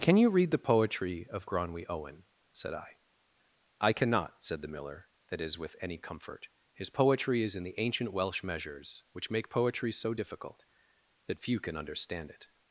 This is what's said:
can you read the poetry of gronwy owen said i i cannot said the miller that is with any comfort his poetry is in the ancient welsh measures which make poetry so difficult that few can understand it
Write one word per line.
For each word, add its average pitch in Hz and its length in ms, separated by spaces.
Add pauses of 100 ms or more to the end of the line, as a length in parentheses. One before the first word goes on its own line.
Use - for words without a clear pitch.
can 180 160
you 233 140
read 180 180
the 151 80
poetry 104 720
of 95 160
gronwy 85 420
owen 78 360 (280)
said - 220
i - 240 (800)
i 107 140
cannot 117 500
said 78 200
the 78 40
miller 73 420 (180)
that 85 120
is 80 200
with 80 200
any 87 200
comfort - 480 (260)
his - 160
poetry 131 540
is 101 120
in 92 60
the 90 160
ancient 117 340
welsh 95 300
measures 78 680
which - 180
make 110 220
poetry 120 400
so 113 240
difficult - 500 (640)
that - 140
few 123 180
can 80 160
understand 76 560
it - 200 (220)